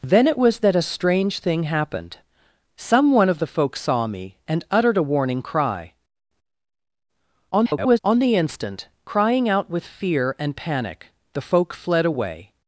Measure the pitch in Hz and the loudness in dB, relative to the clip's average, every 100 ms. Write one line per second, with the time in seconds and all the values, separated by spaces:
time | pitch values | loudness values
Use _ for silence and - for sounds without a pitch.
0 | 131 196 269 285 247 226 208 180 - - | 4 4 4 4 2 4 2 2 -2 -2
1 | 180 185 196 - 180 165 160 156 151 92 | 0 2 0 -2 -4 -2 -2 -4 -4 -8
2 | 85 - _ _ _ _ _ - - 233 | -12 -20 _ _ _ _ _ -20 0 4
3 | 285 254 190 156 156 - 143 - - 123 | 6 4 4 0 -4 -2 -2 -2 -2 -2
4 | 113 98 92 _ - 160 - 208 233 196 | -2 -6 -12 _ -4 -4 0 0 2 0
5 | 147 143 131 127 - 156 135 95 85 _ | 0 0 0 -4 -4 -2 -2 -4 -12 _
6 | _ _ _ _ _ _ _ _ _ _ | _ _ _ _ _ _ _ _ _ _
7 | _ _ _ _ _ 196 233 147 220 240 | _ _ _ _ _ 0 0 0 2 2
8 | 196 240 262 208 160 - 104 98 - _ | 2 2 2 2 0 -4 -8 -10 -16 _
9 | - 208 214 247 240 196 - 170 - - | -4 0 0 0 2 0 -2 -8 -8 -8
10 | 190 151 127 - 147 143 170 139 107 78 | -2 0 -2 -2 -6 -6 -6 -4 -6 -10
11 | - _ _ 143 - 175 175 - - 170 | -20 _ _ -12 0 0 0 -6 -2 0
12 | 170 135 98 80 101 _ | 0 -2 -6 -8 -16 _